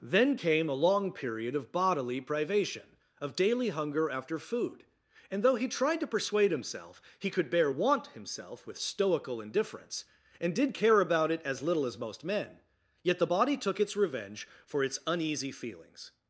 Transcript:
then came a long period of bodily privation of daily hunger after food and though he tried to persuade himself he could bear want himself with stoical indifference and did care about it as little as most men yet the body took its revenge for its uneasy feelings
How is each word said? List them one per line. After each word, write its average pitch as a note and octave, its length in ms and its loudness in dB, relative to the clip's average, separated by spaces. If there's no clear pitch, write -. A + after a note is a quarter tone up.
then G#3 320 4
came D#3+ 360 2
a C#3 140 0
long G3 280 4
period A#2 440 -4
of C3 180 -6
bodily C#3+ 480 0
privation D3+ 760 -2
of C#3 160 -8
daily A#3 320 2
hunger D3+ 420 0
after C3+ 280 -4
food G#3+ 480 -4
and G3+ 140 -2
though B3+ 120 6
he A#3 120 -2
tried D#4 320 0
to D#4+ 80 -2
persuade G#3 440 2
himself F2+ 500 -8
he F#3+ 100 -4
could E3 200 -2
bear E3 200 4
want G3+ 380 2
himself G2+ 580 -12
with G#2+ 140 -12
stoical D3 640 0
indifference A2 640 -4
and E3+ 140 0
did B3+ 180 2
care G#3+ 280 6
about D#3+ 320 2
it E3 120 -2
as C3 200 -4
little D#3+ 200 2
as A#2+ 140 -4
most A2+ 260 -8
men F3+ 360 -4
yet F3 160 0
the E3+ 80 4
body G#3 320 2
took G3 240 -4
its G#3 160 0
revenge B2 500 -2
for C#3 180 0
its C3 240 -2
uneasy D#3 420 -2
feelings - 640 -12